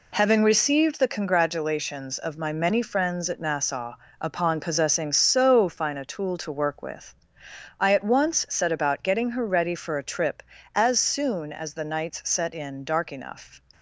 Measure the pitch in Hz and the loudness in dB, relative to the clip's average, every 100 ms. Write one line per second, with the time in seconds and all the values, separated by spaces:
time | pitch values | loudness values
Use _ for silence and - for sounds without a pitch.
0 | _ - 208 220 214 214 - 294 320 302 | _ 0 4 6 6 4 4 4 4 2
1 | 254 - 196 180 165 165 156 151 - 143 | 0 0 2 2 2 0 -2 -2 -4 -8
2 | 135 131 165 151 156 156 170 226 226 202 | -8 -6 -8 -4 -4 0 2 2 0 0
3 | 180 180 170 180 160 147 - 135 120 120 | 0 -2 -4 -4 -2 -2 -2 -4 -8 -12
4 | - _ 160 - 170 160 170 156 156 - | -20 _ -8 0 0 0 -2 0 2 0
5 | 151 143 - 254 262 247 185 - 156 143 | -2 0 2 4 6 6 4 0 -4 -4
6 | 135 - 196 180 - 139 147 - - 151 | -8 -6 -4 -4 -6 -2 -2 -2 -10 -10
7 | - _ _ _ - - - _ 196 202 | -14 _ _ _ -20 -20 -20 _ 4 4
8 | 208 254 311 330 - - 170 156 143 143 | 4 2 2 0 -4 -2 0 2 0 0
9 | 190 196 240 240 226 180 170 175 - 147 | 0 0 0 -2 0 0 0 -4 -4 -4
10 | - - 156 - _ - - 208 233 240 | -4 -2 -2 -2 _ -20 -4 2 2 2
11 | - - 285 190 151 - 156 160 151 156 | 0 0 -2 -2 -6 -8 -10 -6 -4 -4
12 | 165 - - - 170 165 143 135 139 160 | -4 -8 -4 -2 -4 -6 -8 -8 -2 -2
13 | 170 139 - - - - _ _ | -2 -10 -12 -14 -18 -20 _ _